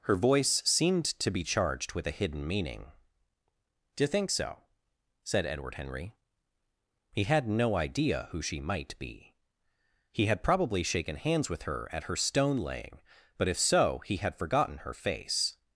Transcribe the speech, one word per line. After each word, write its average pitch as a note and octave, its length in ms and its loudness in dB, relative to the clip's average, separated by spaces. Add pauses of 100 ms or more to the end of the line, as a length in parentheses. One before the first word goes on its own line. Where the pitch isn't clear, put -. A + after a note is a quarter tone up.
Her - 140 4
voice C3 500 4
seemed F3 400 4
to - 240 -2
be F#2 140 -2
charged D#2 500 -2
with E2+ 140 -2
a D2+ 40 -2
hidden D2 360 -2
meaning. E2 440 -4 (1040)
"D'you C#3+ 120 2
think - 240 0
so?" - 320 -4 (600)
said F#2+ 220 0
Edward C#2 300 -6
Henry. C#2 400 -8 (960)
He G2+ 120 2
had C#3 220 2
no A2 280 2
idea E2 560 0
who E2 100 -4
she D2+ 180 -6
might D#2 380 -4
be. A1+ 380 -14 (760)
He G#2+ 140 2
had G#2+ 180 0
probably C#3+ 400 2
shaken E2 320 -2
hands D#3 340 0
with E2 140 -4
her B1 280 -4
at - 140 -6
her F#2 100 -4
stone C#3 420 2
laying, D2 440 -6 (360)
but F#2 100 2
if F2 100 0
so G#2 420 4
he - 180 -4
had F2 200 -4
forgotten E2+ 420 0
her - 140 -10
face. - 640 -2 (180)